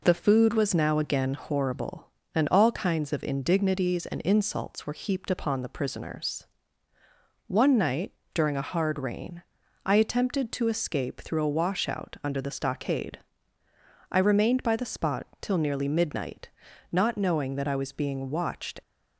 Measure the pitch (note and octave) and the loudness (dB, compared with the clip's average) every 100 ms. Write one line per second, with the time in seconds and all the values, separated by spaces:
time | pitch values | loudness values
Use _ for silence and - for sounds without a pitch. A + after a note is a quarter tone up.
0 | - E3+ - A3 A3+ A3 G#3 E3+ D#3 D3+ | 4 2 4 6 6 4 2 2 2 0
1 | D3 C#3 C3 C#3 - C#3+ C3+ B2+ A#2+ - | 0 0 0 -4 -4 -2 -2 -2 -6 -8
2 | - _ _ D#3+ D3+ F#3+ A3+ A#3 F3+ E3 | -18 _ _ -2 4 6 4 2 0 0
3 | D3 C#3 - C3+ C3+ F#3+ F#3+ F#3+ F3+ F3 | -2 -4 -2 -2 2 2 2 2 0 -2
4 | - E3+ - G#3+ G3+ A#2+ A#2+ - - - | -4 -4 2 2 2 -4 -6 -8 -10 -8
5 | - F#3+ - F3+ D#3 C3+ B2+ - C#3 - | -4 -4 -2 -2 -2 -2 -4 -4 -4 -4
6 | E2+ - - - - _ _ _ _ _ | -8 -8 -8 -10 -16 _ _ _ _ _
7 | _ _ _ _ _ F#3 C#4 B3 D3+ C3+ | _ _ _ _ _ 2 4 4 2 0
8 | G3 _ _ - D3+ C#3 C3+ E3+ D#3 C#3+ | -4 _ _ 0 0 0 -4 -2 -2 -2
9 | C3 D2 - E3+ _ _ _ _ - G#3 | -6 -6 -10 -12 _ _ _ _ 2 2
10 | A3 A#3+ B3+ C#4 A#3+ - A3+ A3 - C#3+ | 4 2 0 0 -4 -2 -2 -2 -2 -2
11 | B2+ - - D#3+ D3+ D3 F3 F#3+ - A2 | -2 -6 -4 0 0 2 0 -2 -4 -6
12 | - - C#3+ C3+ C#3 - C#3 C3 - D3+ | -10 -6 -4 -2 -4 -2 -2 -2 -2 -2
13 | - - _ _ _ _ _ _ _ - | -4 -12 _ _ _ _ _ _ _ -20
14 | _ - F#3+ G3+ A3 B3+ A3+ A3 B3 - | _ 2 4 4 4 2 0 -2 -4 -2
15 | D#3 B2+ - _ - F#3 D3+ C#3 C#3 D#3 | -2 -2 -8 _ -2 0 2 0 0 2
16 | E3 A2+ F2 - - _ - - _ F3 | 2 0 -6 -10 -18 _ -20 -20 _ 0
17 | G3 A3 G3 D#3+ C3+ C3+ C#3+ C#3 C3+ - | 2 2 2 2 0 -2 -2 -2 -4 -2
18 | C#3+ C3+ C3+ D#3 D3+ - - - _ _ | -2 -2 -4 -2 -4 -6 -10 -12 _ _
19 | _ | _